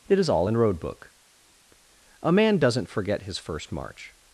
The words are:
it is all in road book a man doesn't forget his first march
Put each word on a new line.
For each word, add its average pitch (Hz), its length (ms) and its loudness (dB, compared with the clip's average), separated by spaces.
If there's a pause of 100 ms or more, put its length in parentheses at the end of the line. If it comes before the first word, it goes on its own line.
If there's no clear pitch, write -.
it 196 120 4
is 175 100 0
all 90 200 2
in 113 100 0
road 104 220 2
book - 340 -12 (1080)
a 160 100 0
man 208 260 4
doesn't 123 320 0
forget 98 340 -4
his 92 140 -10
first - 340 -10
march - 440 -12 (180)